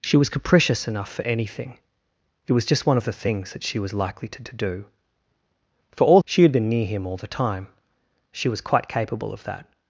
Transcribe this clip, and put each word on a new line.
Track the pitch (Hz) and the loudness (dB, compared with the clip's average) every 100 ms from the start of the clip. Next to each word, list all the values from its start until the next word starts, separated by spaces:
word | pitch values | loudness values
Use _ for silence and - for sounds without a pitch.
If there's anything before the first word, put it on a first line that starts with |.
She | - 147 | 4 4
was | 143 | 4
capricious | - - 175 - 117 - | -2 4 4 6 0 -2
enough | 107 101 | -6 -6
for | - | -6
anything | 120 117 110 - 131 - _ _ _ _ _ _ - | -4 -2 -4 -8 -12 -16 _ _ _ _ _ _ 0
it | |
was | 120 | 0
just | - 147 | 2 0
one | - 127 | 2 2
of | |
the | 113 | 0
things | - 120 104 95 | -4 -4 -4 -6
that | - | -10
she | - 110 | -8 -4
was | 98 | -4
likely | 101 98 - 110 | -2 -4 -6 -14
to | - | -14
to | 117 | -16
do. | 113 101 90 101 _ _ _ _ _ _ _ _ _ _ - | -6 -6 -6 -12 _ _ _ _ _ _ _ _ _ _ 0
For | 139 | 6
all | 185 | 6
she | - - | 6 4
had | 170 | 6
been | 127 110 | 4 2
near | 117 | 0
him | 104 104 | -2 -4
all | 92 92 | -6 -8
the | - | -8
time; | - 123 95 98 _ _ _ _ _ _ | -4 -2 -4 -10 _ _ _ _ _ _
she | - 131 | -6 -4
was | 107 | -4
quite | - 131 - | 0 0 0
capable | 120 110 117 107 | -6 -4 -6 -8
of | 101 | -8
that. | - 95 - _ | -12 -12 -16 _